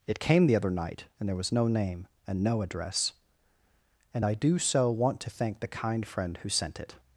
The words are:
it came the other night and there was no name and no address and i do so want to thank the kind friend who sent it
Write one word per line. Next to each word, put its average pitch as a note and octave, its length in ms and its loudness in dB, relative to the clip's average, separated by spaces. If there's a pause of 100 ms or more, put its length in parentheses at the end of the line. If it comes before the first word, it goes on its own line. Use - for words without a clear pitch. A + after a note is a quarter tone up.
it A2 120 -4
came E3+ 280 6
the A#2+ 100 6
other G2+ 140 2
night E2+ 360 -4 (140)
and G#2 80 -4
there F#2+ 80 -2
was F#2 160 -4
no A#2 160 2
name F#2+ 400 -2 (180)
and F#2+ 160 -2
no A2+ 200 2
address F2 520 -4 (1000)
and A2 120 0
i G#2+ 100 2
do D3+ 240 2
so B2+ 320 2
want A#2 300 0
to - 100 -10
thank A2 300 -4
the G#2+ 80 -8
kind A2+ 380 -4
friend F2+ 320 -6
who - 100 -10
sent D#2+ 320 -4
it - 160 -14 (200)